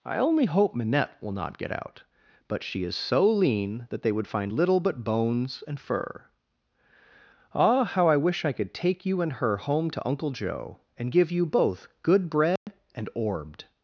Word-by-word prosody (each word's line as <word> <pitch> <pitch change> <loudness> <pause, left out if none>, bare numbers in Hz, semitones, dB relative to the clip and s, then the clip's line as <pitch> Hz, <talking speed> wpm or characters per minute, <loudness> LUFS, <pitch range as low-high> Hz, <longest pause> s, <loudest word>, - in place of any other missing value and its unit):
I - - -5
only 315 -4 +4
hope 200 0 +3
Minette 120 +4 -1
will 105 - -7
not 95 -4 -6
get - - -6
out, - - -8 0.4
but - - -4
she 95 - -4
is 90 - -4
so 205 - +3
lean 120 - +1
that - - -7
they 115 - +2
would 105 0 -2
find 100 -2 -3
little 180 - +3
but 170 -11 -2
bones 115 +4 -1
and 145 -1 -6
fur." - - -5 1.3
"Ah, 250 +3 +5
how 180 -6 +2
I 155 - +6
wish 175 +4 +1
I 145 - +1
could 105 -5 -4
take 180 +1 -1
you 190 -1 0
and 165 -5 -1
her 110 -5 0
home 150 +9 -1
to 140 - -6
Uncle 145 +3 -2
Joe, 130 - -6 0.2
and 125 +1 -5
give 175 -1 +4
you 175 0 +2
both 100 - +1
good 180 0 +4
bread 170 +7 +1 0.2
and 110 -3 -7
orbed! 95 -10 -5
145 Hz, 190 wpm, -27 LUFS, 110-180 Hz, 1.3 s, I